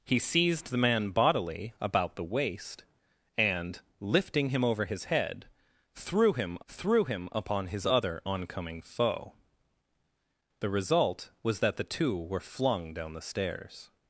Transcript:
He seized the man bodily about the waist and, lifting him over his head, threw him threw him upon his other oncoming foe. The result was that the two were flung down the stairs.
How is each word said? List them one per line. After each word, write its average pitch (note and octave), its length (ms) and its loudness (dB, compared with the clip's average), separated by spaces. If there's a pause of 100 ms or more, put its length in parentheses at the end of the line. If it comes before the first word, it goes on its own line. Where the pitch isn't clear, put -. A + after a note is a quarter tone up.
He B2+ 160 2
seized E3+ 520 0
the B2+ 60 0
man A#2 340 2
bodily G#2+ 680 2
about F#2+ 360 0
the F#2 80 -4
waist G2+ 600 -4 (540)
and, F#2 420 0 (200)
lifting C3+ 500 2
him B2+ 140 2
over A2 220 2
his F#2 200 -6
head, B2 420 -2 (460)
threw G#3 400 2
him F2 320 -2
threw G#3+ 380 2
him F2+ 300 -4
upon G2+ 320 0
his F#2+ 180 -6
other G2 400 2
oncoming F2+ 560 -4
foe. - 520 -2 (1300)
The G#2 100 0
result G2+ 640 0 (120)
was A2+ 160 0
that G#2+ 180 2
the G2+ 60 -4
two C3 340 0
were F2 220 -4
flung F#2+ 540 -2
down D#2+ 200 -8
the D#2+ 80 -8
stairs. - 680 -6 (180)